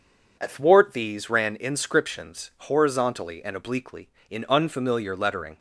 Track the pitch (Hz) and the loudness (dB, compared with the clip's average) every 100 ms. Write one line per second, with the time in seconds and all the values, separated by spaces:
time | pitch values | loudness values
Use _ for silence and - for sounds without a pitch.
0 | _ _ _ _ 101 - 147 196 196 127 | _ _ _ _ -12 0 8 8 8 -2
1 | 110 104 - 113 107 107 127 143 - 160 | -4 -6 0 0 0 -2 -6 -4 0 0
2 | - - 82 80 - _ - 143 151 131 | 0 -12 -14 -16 -18 _ -2 0 2 2
3 | 123 120 85 85 104 95 113 127 - 85 | -2 -4 -10 -10 -10 -10 -6 -6 -6 -18
4 | 92 _ _ 107 117 143 160 139 127 117 | -18 _ _ -12 0 2 2 -2 -2 -2
5 | 101 92 101 98 78 - | -2 -2 -2 -2 -10 -14